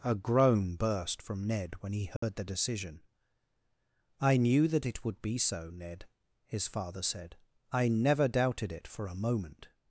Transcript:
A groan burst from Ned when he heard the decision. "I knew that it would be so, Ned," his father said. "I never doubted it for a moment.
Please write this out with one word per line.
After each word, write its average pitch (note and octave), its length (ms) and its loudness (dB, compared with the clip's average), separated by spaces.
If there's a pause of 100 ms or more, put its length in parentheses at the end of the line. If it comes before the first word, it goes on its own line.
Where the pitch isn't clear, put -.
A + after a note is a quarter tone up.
A B2 120 2
groan G#2+ 600 4
burst G2+ 440 -2
from G2 240 -6
Ned G2 360 -2
when G2 120 -6
he G#2 120 -2
heard G#2+ 300 -4
the G#2 80 -6
decision. F#2 600 -6 (1160)
"I C3+ 160 4
knew C3 320 6
that D#3 200 0
it - 180 -8
would G#2+ 160 -4
be A2 160 -2
so, E2 320 -4
Ned," F2 360 -12 (380)
his - 240 -6
father F#2+ 360 -6
said. F2 320 -6 (360)
"I B2+ 160 2
never C3+ 400 4
doubted B2 440 0
it E2 160 -12
for - 180 -8
a F#2 160 -8
moment. G#2 460 -2 (240)